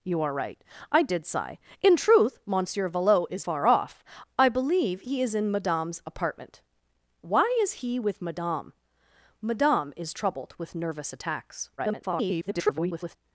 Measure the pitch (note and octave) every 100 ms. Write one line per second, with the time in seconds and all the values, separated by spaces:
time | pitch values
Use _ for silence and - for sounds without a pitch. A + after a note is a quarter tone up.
0 | F#3 E3+ D3+ C#3 G#2+ - _ - - D#4
1 | C#4 F3 - C#3 B1+ - - - G4+ F4
2 | - A4 A#3 - - F#3+ F#3 G3+ F#3+ F3
3 | F#3 G3 F3 F3 F3 D3+ F3 A3 - -
4 | - - - - C4 A#3+ C4 F#4 A3+ F#3
5 | B3 C4+ B3+ G#3 G#3+ G3+ F3+ E3 E3 E3+
6 | - - E3 - B2+ - _ _ _ _
7 | _ _ E3+ G#3 A4 B4 G#4 - A#3+ B3
8 | G#3 - E3+ E3+ E3+ D#3 D#2+ _ _ _
9 | _ _ _ _ A3 A3+ C#4+ A3+ C#3+ -
10 | E3 - G3+ - B2 - E3+ E3+ E3 D3
11 | D3 C3+ E3+ D3 - - - - F3 G#3
12 | - E3+ F#3+ E3+ F3+ F3 G#4 C#3 F3 E3+
13 | E3 _ _